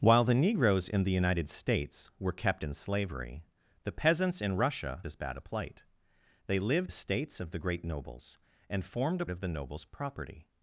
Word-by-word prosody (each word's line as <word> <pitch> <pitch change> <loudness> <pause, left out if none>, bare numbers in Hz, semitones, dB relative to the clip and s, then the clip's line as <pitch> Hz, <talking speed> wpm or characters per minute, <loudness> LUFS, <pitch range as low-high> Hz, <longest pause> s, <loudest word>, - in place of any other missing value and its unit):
While 115 +2 +9
the 120 +1 +5
negroes 120 - +4
in 100 -2 +2
the 95 - +1
United 90 -3 +2
States 75 -1 -1
were - - 0
kept - - 0
in 75 - -3
slavery, 80 -7 -3 0.4
the - - -3
peasants 180 +3 +3
in 95 -2 0
Russia 115 - 0
as - - -7
bad - - -6
a - - -9
plight. - - -7 0.6
They 95 - +3
lived 140 - +1
estates 145 - -1
of 85 -2 -7
the 85 - -5
great 85 0 -2
nobles 70 -7 -8 0.3
and 95 -2 -2
formed 155 +9 -1
a 175 - -1
of 90 +1 -6
the 95 - -2
nobles' 75 -2 -5
property. 140 -1 -9
95 Hz, 185 wpm, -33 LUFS, 80-130 Hz, 0.6 s, While